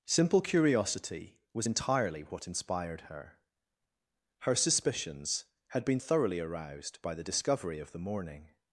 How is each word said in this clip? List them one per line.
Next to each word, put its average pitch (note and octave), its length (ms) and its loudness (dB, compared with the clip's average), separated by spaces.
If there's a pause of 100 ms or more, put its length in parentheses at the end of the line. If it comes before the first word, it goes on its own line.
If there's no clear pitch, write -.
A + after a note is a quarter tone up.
Simple - 360 6
curiosity A2 960 2 (140)
was A#2 140 0
entirely A2 580 0
what - 240 -10
inspired F2 560 -4
her. - 360 -14 (1000)
Her B2+ 140 2
suspicions - 880 0 (240)
had - 160 -2
been C3 140 4
thoroughly B2 440 2
aroused D#2+ 640 -8
by E2 120 -4
the E2 100 -6
discovery F2+ 560 -2
of C#2+ 120 -10
the E2 60 -12
morning. E2+ 520 -6 (240)